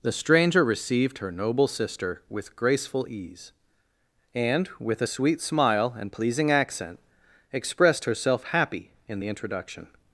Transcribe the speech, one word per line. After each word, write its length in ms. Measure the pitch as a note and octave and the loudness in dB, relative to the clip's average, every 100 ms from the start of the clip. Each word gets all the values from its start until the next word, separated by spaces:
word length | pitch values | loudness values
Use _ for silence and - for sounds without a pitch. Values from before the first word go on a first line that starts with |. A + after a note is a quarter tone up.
The 80 | A#2+ | -2
stranger 540 | - - D#3+ E3+ E3 | -4 4 6 6 4
received 540 | B2+ G#2 - B2 C3 - | 2 0 0 0 0 -4
her 120 | G2 | -10
noble 360 | F2 G#2+ B2 C#3 | -4 -2 2 0
sister 560 | - A2 - F#2 F2 _ | 0 -6 -4 -6 -6 _
with 280 | G#2+ - | -10 -10
graceful 520 | - A#2+ C3+ - C3+ B2 | -2 0 0 -2 -6 -6
ease; 460 | A2 E2+ E2+ - _ _ _ _ _ _ _ _ | -10 -12 -14 -20 _ _ _ _ _ _ _ _
and, 340 | B2 A#2 D3 F#3 - | -2 0 0 -2 -6
with 220 | A2+ A2 | -4 0
a 60 | A#2 | -2
sweet 360 | - C#3 E3 | 2 0 0
smile 540 | - D#3 C3 G#2+ A#2+ A2+ | -2 2 4 4 0 -2
and 140 | G#2 | -10
pleasing 400 | - A#2 A#2+ D3+ | -2 0 2 2
accent, 480 | C#3+ C3+ - E2 F2 _ _ _ _ _ | 4 2 -4 -10 -12 _ _ _ _ _
expressed 520 | C3 - - F3 C#3+ | -6 -6 4 4 4
herself 400 | - A2 C3 B2 | -2 0 2 0
happy 480 | - E3+ D#3 F#2 - _ - | 0 0 0 -4 -10 _ -10
in 120 | G2+ | -6
the 120 | G2+ | -6
introduction. 580 | G2+ G#2+ F#2+ - - - _ _ | -6 -6 -6 -8 -14 -16 _ _